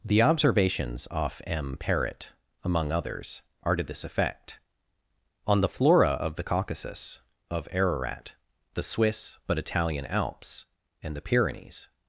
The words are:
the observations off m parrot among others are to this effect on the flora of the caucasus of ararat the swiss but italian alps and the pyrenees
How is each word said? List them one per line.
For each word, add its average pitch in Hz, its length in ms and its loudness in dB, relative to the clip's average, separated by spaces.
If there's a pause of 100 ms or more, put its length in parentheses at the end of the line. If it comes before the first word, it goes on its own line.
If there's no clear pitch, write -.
the 107 200 4
observations 95 880 2
off 78 360 -2
m 73 320 -2
parrot 73 540 -2 (320)
among 82 260 0
others 76 520 -4 (220)
are 90 120 2
to 82 80 -2
this - 220 -4
effect - 520 -4 (880)
on 104 140 4
the 92 80 4
flora 131 440 4
of 78 240 -2
the - 80 -6
caucasus - 760 -2 (300)
of 85 220 -4
ararat 73 640 -2 (400)
the - 60 -2
swiss - 640 0
but 80 120 0
italian 78 480 -2
alps - 600 -4 (380)
and 76 120 -4
the 71 60 -6
pyrenees 69 680 -2 (180)